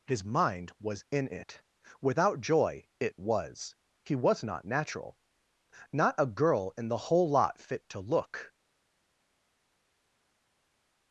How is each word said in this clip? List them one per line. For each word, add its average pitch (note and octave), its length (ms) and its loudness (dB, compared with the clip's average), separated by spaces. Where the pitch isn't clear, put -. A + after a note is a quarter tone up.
His A2 180 0
mind G#2+ 540 0
was G#2 320 -6
in C#3 160 0
it. - 340 -12
Without D#3 400 2
joy G#2+ 460 2
it A#2+ 200 -2
was. F2+ 560 -4
He D3+ 120 -2
was C3 280 2
not F#2+ 220 -6
natural. - 540 -6
"Not F3 240 2
a D3 80 4
girl A#2 500 0
in A#2 120 -6
the A#2 260 -2
whole F3 160 4
lot C3 300 4
fit - 300 -8
to - 100 -10
look A#2 520 -2